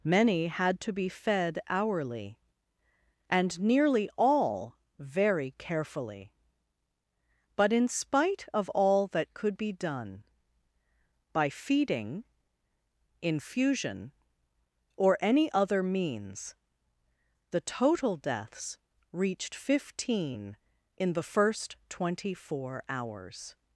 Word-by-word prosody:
Many 180 Hz, 0 st, +5 dB
had 185 Hz, +2 st, +1 dB
to 220 Hz, -, -4 dB
be 190 Hz, -1 st, -2 dB
fed 180 Hz, -4 st, 0 dB
hourly, 145 Hz, -, -2 dB, 0.9 s
and 180 Hz, -1 st, +2 dB
nearly 235 Hz, 0 st, +4 dB
all 235 Hz, -, +3 dB, 0.2 s
very 150 Hz, -1 st, +1 dB
carefully; 125 Hz, -, -6 dB, 1.2 s
but 205 Hz, +1 st, +5 dB
in 235 Hz, +1 st, +5 dB
spite 305 Hz, +10 st, +1 dB
of 210 Hz, -2 st, 0 dB
all 195 Hz, 0 st, +4 dB
that 160 Hz, -4 st, -2 dB
could 210 Hz, -2 st, -1 dB
be 215 Hz, +2 st, -4 dB
done 130 Hz, -, -7 dB, 1.1 s
by 150 Hz, -3 st, +2 dB
feeding, 210 Hz, -, -1 dB, 1.0 s
infusion, 165 Hz, -, -1 dB, 0.9 s
or 190 Hz, -1 st, +5 dB
any 280 Hz, -, +4 dB
other 195 Hz, 0 st, +3 dB
means, 145 Hz, -, -4 dB, 1.0 s
the 175 Hz, -, 0 dB
total 260 Hz, -, +2 dB
deaths 120 Hz, -6 st, -6 dB, 0.3 s
reached 185 Hz, +1 st, -3 dB
fifteen 165 Hz, -, -2 dB, 0.4 s
in 185 Hz, -2 st, 0 dB
the 170 Hz, 0 st, -2 dB
first 210 Hz, +5 st, +1 dB
twenty 180 Hz, +2 st, -3 dB
four 130 Hz, -7 st, -7 dB
hours. 110 Hz, -8 st, -8 dB
185 Hz, 95 wpm, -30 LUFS, 140-210 Hz, 1.2 s, Many